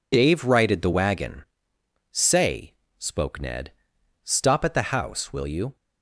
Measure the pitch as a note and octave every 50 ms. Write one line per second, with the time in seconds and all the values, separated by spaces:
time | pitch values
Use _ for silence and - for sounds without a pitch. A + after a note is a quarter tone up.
0 | _ _ - A#2+ B2 D3+ F3 D#3+ - B2 B2+ A#2 A2+ G#2 G#2 E2+ - F2+ E2 F2+
1 | F#2 G2+ G2 - - A1+ - C#2 - _ _ _ _ _ _ _ _ _ _ _
2 | _ _ _ - - - - F3+ F3 G2 C2+ A1 - - _ _ _ _ _ _
3 | - - _ - D2+ C2+ - - C#2 B1+ A#1+ B1 C2+ - _ _ _ _ _ _
4 | _ _ _ _ _ - - - - C3+ C3+ D3+ - D#3+ - - G#2 - - B2
5 | - G#2+ G2 - - - - C#2 C#2 C#2+ D2+ F2 G#2 C3+ - _ _ _ _ _